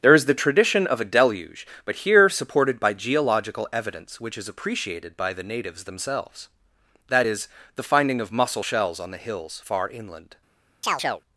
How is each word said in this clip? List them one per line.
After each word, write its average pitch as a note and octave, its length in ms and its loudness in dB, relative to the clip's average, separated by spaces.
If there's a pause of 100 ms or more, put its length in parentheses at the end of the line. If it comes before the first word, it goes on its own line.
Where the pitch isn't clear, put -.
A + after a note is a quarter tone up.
There C#3+ 140 10
is D3+ 100 4
the C#3+ 80 2
tradition F#3 540 2
of A#2+ 120 0
a A2+ 60 -4
deluge, G2 600 2 (180)
but G#2 120 -6
here G3 300 6
supported C3+ 520 0
by G#2+ 140 2
geological A2 760 -2
evidence G#2 480 -8
which A2+ 180 -10
is G#2+ 120 -10
appreciated F#2 680 -8
by F#2 180 -4
the F#2 100 -10
natives G2 400 -10
themselves: - 680 -8 (600)
that B2+ 180 4
is, G#2+ 240 -2 (260)
the B2+ 80 -6
finding C#3 380 2
of G2+ 100 -8
mussel A#2+ 320 0
shells F#2+ 400 -2
on F2+ 100 -10
the F2+ 140 -14
hills F#2 380 -8
far G2 260 -4
inland. F2+ 480 -14 (1000)